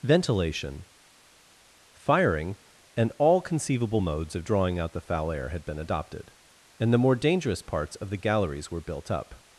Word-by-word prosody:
Ventilation, 95 - +2 1.1
firing, 80 +6 +2 0.4
and 115 -1 +2
all 165 +5 +7
conceivable 130 - 0
modes 80 -3 -3
of 85 -2 -6
drawing 90 -4 +1
out 80 0 -4
the - - -6
foul 80 -2 -3
air 70 -5 -5
had 80 -3 -8
been 75 - -7
adopted, 80 +1 -6 0.5
and 115 +1 +3
the - - +8
more 130 +1 +6
dangerous 160 +8 +1
parts - - -5
of 105 - -9
the 105 - -3
galleries 95 -9 -1
were 85 - -5
built - - -9
up. - - -6
95 Hz, 165 wpm, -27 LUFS, 80-120 Hz, 1.1 s, the